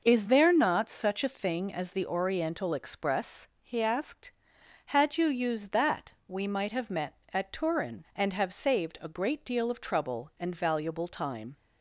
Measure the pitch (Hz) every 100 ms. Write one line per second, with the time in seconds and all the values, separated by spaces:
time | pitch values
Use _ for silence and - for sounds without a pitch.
0 | 233 240 202 262 330 339 208 175 220 -
1 | 208 208 262 - 185 165 190 - 180 196
2 | - 175 185 190 160 165 185 151 - -
3 | - 135 240 - - _ _ 233 220 240
4 | - - - _ _ _ - - - 285
5 | 285 320 330 254 247 226 202 214 294 -
6 | - _ - 185 202 202 208 233 233 170
7 | 147 _ _ 190 190 - 320 330 131 117
8 | - - 202 185 185 - 277 240 165 -
9 | 160 160 196 302 - 240 233 240 - 170
10 | 147 120 135 _ 175 175 165 156 156 160
11 | 175 - 147 113 113 143 _ _